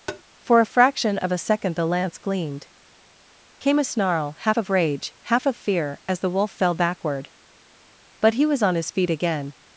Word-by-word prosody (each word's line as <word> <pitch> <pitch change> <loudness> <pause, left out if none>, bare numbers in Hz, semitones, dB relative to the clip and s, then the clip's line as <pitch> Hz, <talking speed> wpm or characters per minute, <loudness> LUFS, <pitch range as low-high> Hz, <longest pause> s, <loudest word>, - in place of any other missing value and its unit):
For 235 -1 +6
a - - +1
fraction 245 -4 +3
of 185 -1 -2
a 180 - 0
second 195 -2 -1
the 165 - 0
lance 180 +1 -2
gleamed. 165 -8 -5 0.9
Came 280 +1 +3
a 295 - +2
snarl, 175 - -1
half 215 +1 +1
of 215 -4 -2
rage, 165 -7 0
half 245 +4 +1
of 260 - +1
fear, 165 -11 -2
as 185 -1 -2
the 185 - -1
wolf 195 +3 -1
fell 175 -2 0
backward. 165 -6 -2 0.9
But 220 +1 +4
he 290 +3 +3
was 290 -5 0
on 185 -4 +3
his 165 -1 -3
feet 180 -2 0
again. 155 -3 -2
185 Hz, 185 wpm, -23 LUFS, 165-220 Hz, 0.9 s, For